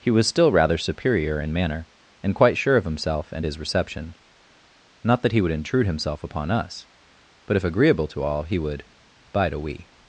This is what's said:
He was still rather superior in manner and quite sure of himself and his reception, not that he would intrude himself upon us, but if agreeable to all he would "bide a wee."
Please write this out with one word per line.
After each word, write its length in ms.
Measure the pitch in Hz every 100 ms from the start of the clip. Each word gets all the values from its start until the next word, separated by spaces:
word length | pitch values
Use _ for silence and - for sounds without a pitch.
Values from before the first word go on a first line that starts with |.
He 80 | -
was 180 | 110 113
still 240 | - 165
rather 280 | 90 80 82
superior 600 | - 82 131 104 76 76
in 140 | 78
manner 340 | 82 87 78 82 _ _ _
and 100 | 95
quite 240 | 92 123 87
sure 180 | 139
of 100 | 127
himself 460 | 85 78 - 78 -
and 140 | 80
his 160 | 80 73
reception, 560 | 76 92 82 - 78 - _ _ _ _ _ _ _ _
not 180 | 110 120
that 120 | 123
he 80 | 107
would 100 | 87
intrude 340 | 78 78 131 107
himself 380 | 78 - 73
upon 260 | 76 80 76
us, 380 | 113 76 - - _ _ _ _ _ -
but 120 | 101
if 80 | 90
agreeable 420 | 85 151 82 76
to 160 | 76
all 200 | 71 73
he 140 | 78 92
would 280 | 76 73 - _ _ _ _
"bide 180 | 98 87
a 80 | 76
wee." 300 | 76 65 - _